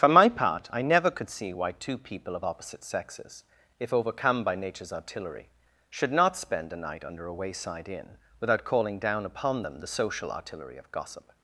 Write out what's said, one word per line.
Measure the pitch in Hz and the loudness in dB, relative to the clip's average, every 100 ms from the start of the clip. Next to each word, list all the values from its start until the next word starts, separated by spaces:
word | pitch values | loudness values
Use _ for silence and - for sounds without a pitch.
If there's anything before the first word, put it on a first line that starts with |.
For | 143 | 10
my | 170 220 | 10 10
part | 233 107 80 - | 6 0 0 -4
I | 117 | -4
never | 135 170 175 | 4 6 4
could | 180 113 | -2 -10
see | - 98 | -6 -8
why | 90 90 | -4 -4
two | 92 - 127 | -4 -8 -8
people | 131 95 - 87 | -8 -10 -6 -4
of | |
opposite | 90 82 - - | -4 -6 -12 -14
sexes, | - 95 85 - - - _ _ _ _ | -6 -6 -6 -16 -16 -18 _ _ _ _
if | 120 | 0
overcome | 123 113 - 139 123 | 0 0 2 2 4
by | 101 | 0
nature's | 92 95 - 90 | -2 -6 -8 -10
artillery, | 85 - - 90 65 - _ _ _ _ | -10 -10 -8 -8 -10 -16 _ _ _ _
should | - 139 | -2 0
not | 151 185 185 | 4 4 2
spend | - 90 80 | -4 -4 -2
a | 85 | -8
night | 80 78 | -8 -8
under | 76 82 | -10 -10
a | 85 | -10
wayside | 87 95 92 - 85 90 | -6 -6 -6 -8 -8 -8
inn | 87 - - _ - | -10 -12 -20 _ -6
without | 113 110 - | 2 2 4
calling | 127 104 101 | 2 2 0
down | 107 107 | -2 -2
upon | 98 - 139 131 | -4 -2 -2 -2
them | 92 71 | -4 -8
the | 90 | -8
social | - 107 - 78 | -2 -2 -2 -6
artillery | 78 - 82 67 65 | -8 -10 -12 -12 -14
of | - | -10
gossip. | 80 71 - _ _ | -8 -8 -14 _ _